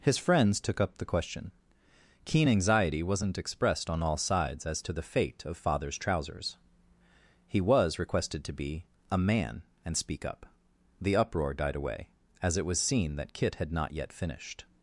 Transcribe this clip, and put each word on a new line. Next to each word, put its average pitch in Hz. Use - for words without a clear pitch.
His 139
friends 123
took -
up -
the -
question. 82
Keen 156
anxiety 95
wasn't 95
expressed -
on 82
all 78
sides 73
as 78
to -
the 80
fate -
of 80
father's 73
trousers. -
He 101
was 95
requested 85
to 78
be 73
a 98
man 90
and 82
speak -
up. -
The 92
uproar 80
died 71
away 71
as 87
it 87
was 85
seen 82
that -
Kit -
had 80
not 80
yet 76
finished. -